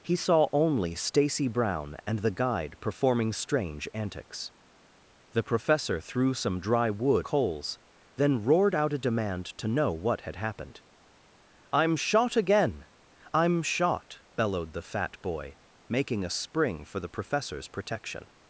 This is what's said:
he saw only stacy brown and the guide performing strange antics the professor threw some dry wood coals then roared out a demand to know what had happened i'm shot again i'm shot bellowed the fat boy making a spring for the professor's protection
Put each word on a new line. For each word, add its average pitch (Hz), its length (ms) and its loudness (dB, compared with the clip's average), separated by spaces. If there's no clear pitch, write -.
he 175 140 0
saw 165 360 4
only 135 440 2
stacy 143 520 2
brown 95 480 -2
and 110 120 0
the 104 120 2
guide 92 480 -2
performing 117 540 0
strange 85 600 -4
antics - 580 -8
the 113 100 2
professor 113 580 0
threw 131 320 0
some 95 260 -2
dry 117 300 2
wood 107 380 2
coals 92 540 -2
then 135 260 2
roared 170 320 4
out 151 180 0
a 143 60 -4
demand 110 480 0
to 110 100 -2
know 120 240 2
what 92 300 -2
had 80 120 -8
happened 95 480 -8
i'm 160 240 4
shot 226 400 2
again 170 520 2
i'm 170 300 4
shot - 600 -2
bellowed 90 380 -2
the 85 100 -6
fat - 380 -4
boy 76 360 -6
making 117 360 0
a 87 120 -4
spring 107 480 -2
for - 140 -8
the 87 100 -6
professor's - 600 -6
protection - 640 -10